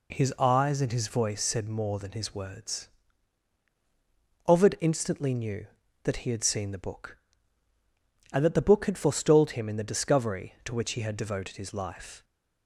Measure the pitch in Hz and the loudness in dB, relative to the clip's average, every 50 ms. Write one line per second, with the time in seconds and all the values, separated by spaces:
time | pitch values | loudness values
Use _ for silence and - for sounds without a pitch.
0 | _ _ - - 139 127 - - 135 127 127 131 139 143 147 139 139 120 110 123 | _ _ -2 0 0 0 2 2 4 4 4 4 4 2 0 0 -2 0 0 -2
1 | 110 - - 123 113 104 104 101 - - - 120 104 110 107 110 107 104 104 101 | -4 -2 0 0 0 0 0 -2 -4 -2 -2 -2 -4 -4 -4 -4 -2 -2 -4 -4
2 | 98 98 101 113 104 - - 101 95 95 98 107 - - - - - _ _ _ | -6 -8 -8 -8 -8 -6 -8 -8 -8 -8 -12 -14 -10 -10 -10 -10 -10 _ _ _
3 | _ _ _ _ _ _ _ _ _ _ _ _ _ _ _ _ _ _ _ _ | _ _ _ _ _ _ _ _ _ _ _ _ _ _ _ _ _ _ _ _
4 | _ _ _ _ _ _ _ _ _ - 175 170 196 196 - - - 160 160 - | _ _ _ _ _ _ _ _ _ 4 6 8 8 4 4 4 0 0 0 0
5 | - - 170 - 143 135 127 120 113 110 98 95 104 - _ _ _ _ _ _ | -2 -4 -4 -2 -2 -2 -2 -2 -2 -4 -6 -6 -10 -14 _ _ _ _ _ _
6 | _ - 131 - - 127 117 110 - - - 110 104 101 98 92 - 101 - - | _ -2 -2 -2 -2 -4 -4 0 -2 -2 -2 -2 -4 -4 -8 -8 -8 -10 -10 -10
7 | - - - _ _ _ _ _ _ _ _ _ _ _ _ _ _ _ _ _ | -16 -20 -20 _ _ _ _ _ _ _ _ _ _ _ _ _ _ _ _ _
8 | _ _ _ _ _ - - 139 147 165 - 160 131 - 208 208 - - 185 - | _ _ _ _ _ -4 -2 2 2 2 2 2 6 6 6 6 6 -4 -4 0
9 | - 151 - - - - 151 151 151 147 - 123 107 107 107 107 107 107 113 - | 0 0 0 0 4 6 8 8 6 4 -2 -6 -6 -4 -4 -6 -6 -4 -4 -6
10 | - - 143 139 117 113 95 92 92 - - _ _ - 123 117 110 - - 120 | 0 2 2 2 2 -2 -6 -6 -8 -14 -18 _ _ -6 -4 -4 -4 -4 -6 -4
11 | 107 110 104 101 117 104 104 95 95 - - - 101 - - 101 95 87 - - | -4 -6 -4 -6 -6 -4 -4 -6 -6 -8 -10 -12 -12 -8 -8 -6 -6 -8 -8 -12
12 | - - - - _ _ _ _ _ _ _ _ _ | -16 -18 -18 -20 _ _ _ _ _ _ _ _ _